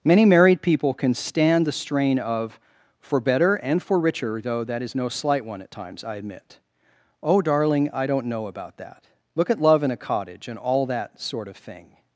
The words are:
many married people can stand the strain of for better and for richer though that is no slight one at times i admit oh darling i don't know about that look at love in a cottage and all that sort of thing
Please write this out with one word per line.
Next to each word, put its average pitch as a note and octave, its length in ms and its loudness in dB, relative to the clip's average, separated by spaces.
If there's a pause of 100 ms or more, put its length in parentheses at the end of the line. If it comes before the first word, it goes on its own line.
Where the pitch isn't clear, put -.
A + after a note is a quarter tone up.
many F#3+ 220 6
married F#3 380 6
people D3 320 0
can B2+ 180 0
stand D#3+ 540 0
the D3+ 40 -2
strain C#3 460 -2
of A2+ 420 -6 (400)
for - 200 -2
better C3+ 440 2
and D3+ 240 0
for F#3+ 120 2
richer C3 440 -2
though A#2 200 -4
that A#2+ 180 -6
is A#2+ 140 -8
no B2+ 140 -2
slight C#3+ 360 -2
one G#2 160 -10
at F#2+ 80 -18
times F2+ 340 -14
i A2 120 -8
admit G2+ 420 -12 (640)
oh F3 180 2
darling D3 540 2
i C3+ 140 -4
don't C3+ 180 -2
know A2+ 220 -6
about F#2+ 300 -14
that - 320 -18 (260)
look E3+ 160 0
at G#3 100 0
love D#3 220 6
in C3+ 80 0
a A#2+ 60 -6
cottage F#2+ 500 -6
and A#2 100 -10
all B2+ 300 -2
that A#2+ 340 -8
sort A2 260 -8
of G2 80 -16
thing F2 420 -18 (180)